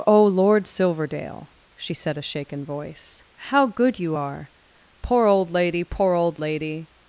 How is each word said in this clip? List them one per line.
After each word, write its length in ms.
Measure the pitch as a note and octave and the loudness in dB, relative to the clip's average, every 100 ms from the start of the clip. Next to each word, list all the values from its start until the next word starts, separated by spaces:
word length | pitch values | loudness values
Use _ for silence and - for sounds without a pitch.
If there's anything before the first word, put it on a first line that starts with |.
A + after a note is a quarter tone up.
| - | 6
"Oh, 160 | G#3+ | 6
Lord 420 | G#3 F#3 G3 G#3+ F#3 | 6 4 4 4 0
Silverdale!" 800 | - F#3 D#3+ D3+ D3 - - - _ _ | 0 0 0 -6 -6 -10 -14 -16 _ _
she 180 | _ - | _ -10
said 240 | D#3+ E3 D3 | -6 -6 -6
a 40 | |
shaken 440 | - D3+ C#3 C#3+ | -8 -10 -10 -10
voice. 580 | C#3+ C#3+ D3+ D#3 - - _ _ | -8 -10 -10 -14 -16 -16 _ _
"How 300 | - C#4 C4+ | -2 2 2
good 340 | G3 B3+ G#3 | 2 2 2
you 160 | E3+ | -4
are! 360 | D#3 C#3+ D3 D3 _ _ _ _ _ | -2 -4 -8 -14 _ _ _ _ _
Poor 240 | - B3 A3 | 0 4 4
old 240 | G3 F3 | 4 2
lady! 320 | F3 F3 F3 | 0 0 0
Poor 300 | F3 - F#3+ | -6 0 2
old 280 | F3 E3+ D#3 | 2 0 -2
lady!" 500 | D#3 D#3 D#3 D#3 D#3+ _ | -4 -4 -4 -8 -12 _